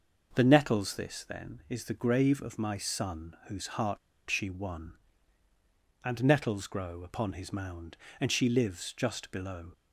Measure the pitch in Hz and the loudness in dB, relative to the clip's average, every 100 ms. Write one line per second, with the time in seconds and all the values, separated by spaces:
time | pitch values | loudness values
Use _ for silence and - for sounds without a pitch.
0 | _ _ _ - 127 147 139 110 95 - | _ _ _ 4 8 8 8 0 0 -6
1 | 87 - - 90 85 117 - 120 - 107 | -8 -10 -12 -12 -12 -14 -10 -10 -6 -2
2 | 120 123 135 139 120 - 107 101 - - | 2 4 4 4 -2 -4 -4 -4 -4 -4
3 | 101 82 82 - - 98 - - 107 98 | -4 -6 -10 -16 -10 -8 -6 -2 -2 -2
4 | _ _ - - 98 90 98 82 82 - | _ _ -4 -2 -2 -6 -8 -8 -12 -16
5 | _ _ _ _ _ _ _ _ _ _ | _ _ _ _ _ _ _ _ _ _
6 | 123 120 131 147 - 101 - 101 90 85 | -6 2 6 6 4 -4 -4 -6 -6 -8
7 | 87 - 104 87 90 98 92 85 82 - | -10 -4 -2 -2 -6 -6 -6 -8 -12 -16
8 | - - 127 - 123 120 110 90 - - | -20 -4 0 2 4 4 2 -2 -12 -2
9 | 123 - - 95 95 90 85 - _ | -2 -2 -8 -8 -8 -10 -12 -18 _